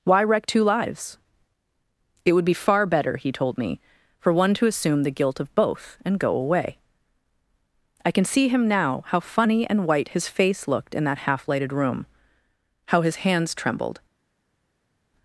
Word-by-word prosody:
Why 190 +2 +5
wreck 215 0 +1
two 225 -2 +3
lives? 210 +2 -1 1.1
It 175 - +5
would 180 0 +3
be 175 -1 +3
far 205 +3 +3
better, 145 -7 0
he 135 0 -4
told 130 -1 -3
me, - - -4 0.4
for 175 - +2
one 190 +4 +3
to 235 - +1
assume 160 -9 +1
the 145 - -1
guilt 135 0 -2
of 145 -1 -7
both 215 0 -1
and 195 +2 -1
go - - 0
away. 160 +5 -1 1.2
I 175 - +2
can 190 +2 +2
see 270 +8 +3
him 250 -2 +2
now 190 -11 +1
how 180 - +1
funny 225 +5 +1
and 205 -3 0
white 155 -3 +1
his 175 -2 -3
face 195 -1 0
looked - - -3
in 150 - -2
that 140 -1 -3
half 140 +1 -1
lighted 140 -2 -2
room 140 -3 -2 0.8
how 175 - +3
his 165 0 0
hands 170 -4 0
trembled. - - -4
175 Hz, 175 wpm, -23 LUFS, 145-205 Hz, 1.2 s, Why